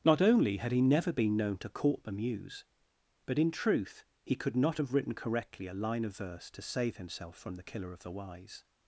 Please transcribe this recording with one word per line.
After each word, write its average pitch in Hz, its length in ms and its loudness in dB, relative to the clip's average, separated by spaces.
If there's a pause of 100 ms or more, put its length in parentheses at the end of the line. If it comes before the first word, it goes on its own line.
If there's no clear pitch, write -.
Not 156 180 6
only 180 360 6
had 113 140 -2
he 123 100 4
never 147 320 4
been 107 240 2
known 104 220 0
to - 100 -10
court - 340 0
the 110 80 -10
Muse, 101 520 -6 (640)
but 131 120 -2
in 160 140 4
truth 160 520 0 (200)
he - 120 0
could 123 200 -4
not 143 240 2
have 131 160 -2
written 131 200 0
correctly 110 540 -4
a 92 60 -8
line 110 320 -2
of 101 100 -6
verse 90 360 -10
to - 100 -14
save 120 360 -4
himself 87 400 -12
from 95 180 -10
the 90 80 -12
Killer 92 280 -8
of 87 120 -16
the 90 80 -10
Wise. 95 520 -12 (240)